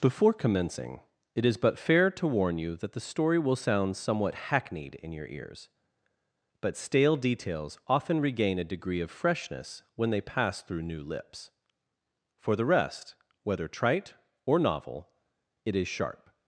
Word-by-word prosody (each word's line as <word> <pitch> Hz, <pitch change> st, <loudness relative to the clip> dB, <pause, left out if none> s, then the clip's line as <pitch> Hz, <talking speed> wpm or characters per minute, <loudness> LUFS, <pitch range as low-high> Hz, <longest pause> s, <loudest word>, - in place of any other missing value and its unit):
Before 210 Hz, -, +6 dB
commencing, 90 Hz, -, -1 dB, 0.3 s
it 115 Hz, -, +1 dB
is 120 Hz, -4 st, +4 dB
but -, -, +3 dB
fair 175 Hz, +4 st, +6 dB
to 185 Hz, -3 st, -2 dB
warn 95 Hz, -, +1 dB
you 85 Hz, +1 st, -4 dB
that -, -, -8 dB
the 125 Hz, -, -6 dB
story 160 Hz, +8 st, +1 dB
will 135 Hz, -6 st, +3 dB
sound 100 Hz, -6 st, +1 dB
somewhat 100 Hz, +1 st, -1 dB
hackneyed 70 Hz, -3 st, -3 dB
in 80 Hz, -, -13 dB
your 75 Hz, -2 st, -9 dB
ears; -, -, -13 dB, 0.9 s
but -, -, -2 dB
stale 145 Hz, +3 st, +4 dB
details 100 Hz, -, -3 dB
often 150 Hz, +5 st, +2 dB
regain 115 Hz, -10 st, +1 dB
a 85 Hz, -2 st, -5 dB
degree 90 Hz, -1 st, -3 dB
of 85 Hz, -, -5 dB
freshness 175 Hz, -1 st, -3 dB
when 115 Hz, 0 st, +1 dB
they 105 Hz, -2 st, +1 dB
pass 105 Hz, -1 st, -1 dB
through 85 Hz, -4 st, -7 dB
new 80 Hz, -3 st, -7 dB
lips. -, -, -10 dB, 0.9 s
For 110 Hz, -, 0 dB
the 115 Hz, +1 st, 0 dB
rest, -, -, +1 dB, 0.3 s
whether -, -, -2 dB
trite -, -, 0 dB, 0.3 s
or -, -, +5 dB
novel, -, -, -1 dB, 0.6 s
it 110 Hz, -3 st, -2 dB
is 95 Hz, -2 st, 0 dB
sharp. -, -, -5 dB
105 Hz, 160 wpm, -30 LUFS, 85-135 Hz, 0.9 s, Before